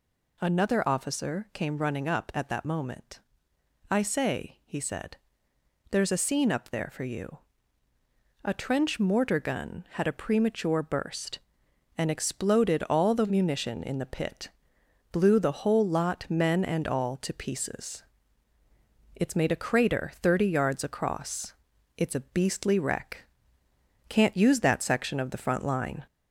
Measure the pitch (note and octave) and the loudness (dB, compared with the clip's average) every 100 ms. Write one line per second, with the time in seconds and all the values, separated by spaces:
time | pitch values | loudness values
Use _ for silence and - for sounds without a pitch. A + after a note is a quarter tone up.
0 | _ _ _ _ F3 F3 F#3 A#3 - C3+ | _ _ _ _ 0 2 2 2 0 -2
1 | - - C#3 E3 G#3+ - D3+ D3 D3+ C#3+ | -2 -6 -4 -6 -8 -6 -4 0 -2 -2
2 | C#3 D#3 - C#3+ C3+ A#2 D3 D#3+ C3 - | -2 -2 -2 -6 -4 -4 -2 -4 -4 -10
3 | _ - _ _ _ _ _ _ _ G3+ | _ -20 _ _ _ _ _ _ _ -2
4 | G#3 - B3+ B2+ - _ _ C#3+ - G2 | 0 0 0 -2 -6 _ _ -8 -6 -8
5 | - - _ _ _ _ _ _ _ G3 | -10 -18 _ _ _ _ _ _ _ 0
6 | G3 F3+ - C#4+ C4 B2 - A2+ - - | 2 0 0 2 2 2 -2 -6 -6 -8
7 | B2+ A#2 - - _ _ _ _ _ _ | -8 -6 -10 -14 _ _ _ _ _ _
8 | _ _ _ _ G3+ F#3+ - C4 D4+ - | _ _ _ _ -6 -6 0 0 2 2
9 | F#3 G#3+ B3+ D#3+ - C3 D2+ - - - | 2 2 2 0 -2 -6 -8 -12 -12 -4
10 | D#3 - - A3 A3+ - E3 D#3+ D#3 C#3+ | -4 -4 0 2 2 0 0 0 0 -4
11 | - - - - _ _ _ _ _ - | -4 -10 -12 -14 _ _ _ _ _ -2
12 | D#3+ D3+ - - G3 G#3+ G#3+ D3+ - D#3 | -2 0 -4 -2 2 4 4 2 2 2
13 | F#3+ A#3 G#3 G3 F3+ C#3 A#2+ A#2 - C3+ | 4 2 2 2 2 0 -4 -6 -6 -6
14 | B2+ - - - - _ _ _ _ _ | -6 -6 -6 -6 -18 _ _ _ _ _
15 | _ E3+ F#3+ A3 E3 - G#3 A3 G3+ E3 | _ 4 6 6 2 0 2 2 2 2
16 | F3 - - E3 E3 F3 F#3+ D#3+ D3+ C3 | 0 -4 -4 2 2 2 0 -2 -2 -2
17 | B2+ C3+ - - - C3 - - - - | -2 -4 -8 -8 -8 -6 -8 -10 -12 -14
18 | _ _ _ _ _ _ _ _ _ _ | _ _ _ _ _ _ _ _ _ _
19 | _ - E3+ F3 D#3+ E3 - A#3 A3+ D#3+ | _ -4 -2 2 0 0 2 4 4 2
20 | - - F3 F3+ G#3 D#3 C3+ C3+ D3+ - | -4 0 4 4 4 4 2 0 -6 -4
21 | D3+ - - - - _ _ _ _ - | -4 -4 -6 -10 -10 _ _ _ _ -4
22 | E3 C3+ - F3+ F#3+ - G3 G3 C3+ - | -4 -4 -2 0 0 0 0 2 2 -4
23 | - - - _ _ _ _ _ _ _ | -6 -18 -20 _ _ _ _ _ _ _
24 | _ - G#3+ F3+ A3+ C4 C#3+ A#2 - B2+ | _ 4 4 6 4 6 2 2 0 -2
25 | - C#3+ C3 - - B2+ - C3 - - | -2 -4 -4 -4 -4 -2 -2 -2 -4 -8
26 | - _ _ | -14 _ _